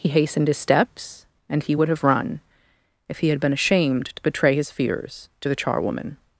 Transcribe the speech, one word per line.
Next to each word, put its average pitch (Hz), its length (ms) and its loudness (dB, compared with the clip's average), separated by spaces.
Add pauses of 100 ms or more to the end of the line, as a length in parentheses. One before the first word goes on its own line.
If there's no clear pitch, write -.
He 170 80 2
hastened 151 380 2
his 147 100 0
steps, - 680 -2 (220)
and 147 120 -2
he 147 140 0
would 156 160 2
have 160 140 -2
run 143 380 2 (680)
if - 120 -8
he 160 80 2
had 143 120 0
been 143 100 2
ashamed 139 540 2 (100)
to - 60 -16
betray 135 340 2
his 143 140 -2
fears - 640 -6 (100)
to 143 80 -4
the 139 80 0
charwoman. - 640 -4 (220)